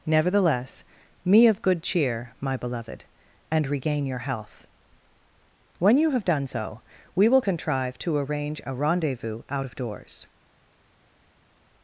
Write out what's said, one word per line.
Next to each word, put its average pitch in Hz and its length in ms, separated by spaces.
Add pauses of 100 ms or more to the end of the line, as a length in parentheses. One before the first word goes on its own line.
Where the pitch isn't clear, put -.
Nevertheless, 156 760 (400)
me 214 240
of 214 140
good 180 220
cheer, 120 560
my 135 180
beloved, 120 480 (460)
and 156 160
regain 143 380
your 131 140
health. 117 460 (1120)
When 214 180
you 311 140
have 247 140
done 143 220
so 110 360 (340)
we 202 120
will 254 140
contrive 143 580
to 156 220
arrange 147 480
a 131 80
rendezvous 135 720
out 139 180
of 131 120
doors. - 500 (1600)